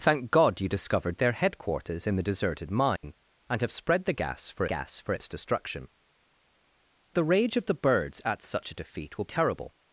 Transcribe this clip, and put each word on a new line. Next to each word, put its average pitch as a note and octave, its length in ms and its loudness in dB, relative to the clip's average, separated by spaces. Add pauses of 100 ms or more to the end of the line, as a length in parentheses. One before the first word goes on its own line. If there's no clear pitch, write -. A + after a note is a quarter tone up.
Thank C#3 300 2
God D3 280 6
you F#2+ 80 0
discovered F2+ 520 0
their B2 140 4
headquarters E2+ 720 -2
in G2+ 80 2
the F#2 80 2
deserted F2+ 480 0
mine G#2+ 420 0 (340)
and A#2+ 140 -2
have A#2+ 100 0
spread F#3 340 0
the F3 80 0
gas D2+ 360 -4
for - 160 -2
gas D2+ 340 -4
for - 160 -4
its - 160 -4
destruction. - 600 -4 (1300)
The F3 80 2
rage F#3+ 320 2
of A3 120 -2
the F3+ 80 0
birds G2+ 500 0
at G#2+ 180 -2
such - 260 -6
a - 60 -10
defeat - 420 -10
will G2+ 80 -4
terrible. B2+ 500 -2 (180)